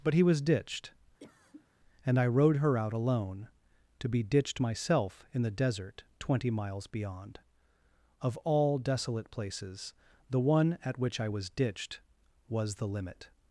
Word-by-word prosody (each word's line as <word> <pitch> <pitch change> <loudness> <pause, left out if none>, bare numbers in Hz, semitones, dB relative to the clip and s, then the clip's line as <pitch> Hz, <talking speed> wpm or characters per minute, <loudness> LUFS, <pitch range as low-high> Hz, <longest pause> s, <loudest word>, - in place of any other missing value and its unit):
But 155 - +2
he 175 +3 +8
was 170 -4 +5
ditched, 150 -6 0 1.1
and 130 0 +4
I 125 - +5
rode 145 +5 +6
her 140 -3 +4
out 110 0 -2
alone, 115 -3 -1 0.5
to 130 - -3
be 120 0 +1
ditched 140 +5 +2
myself 120 - 0
in 125 - 0
the 115 -2 0
desert 100 -4 -2 0.2
twenty 125 -3 0
miles 100 -3 -5
beyond. 100 -2 -9 0.8
Of 125 -3 -2
all 150 -3 +3
desolate 125 -3 -2
places, 100 -3 -8 0.4
the 130 - +2
one 155 +5 +4
at 130 0 -4
which 125 0 -1
I 110 -2 -2
was 105 -3 -5
ditched 110 0 -3 0.5
was 110 -2 -2
the 110 +2 -4
limit. 100 -3 -8
120 Hz, 150 wpm, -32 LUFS, 105-140 Hz, 1.1 s, he